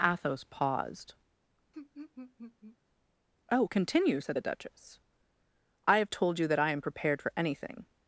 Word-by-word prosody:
Athos 150 -6 +1
paused. 135 -2 -4 2.4
"Oh, 240 -2 +4
continue!" 210 - +2
said - - -5
the - - -2
duchess. - - -9 0.9
"I 200 - +8
have 210 -1 +1
told 175 -3 0
you 160 - +2
that 150 -1 +2
I 150 +1 +4
am 145 -1 -4
prepared 150 -1 -1
for - - -3
anything." 160 -5 -4
165 Hz, 125 wpm, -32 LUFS, 145-195 Hz, 2.4 s, I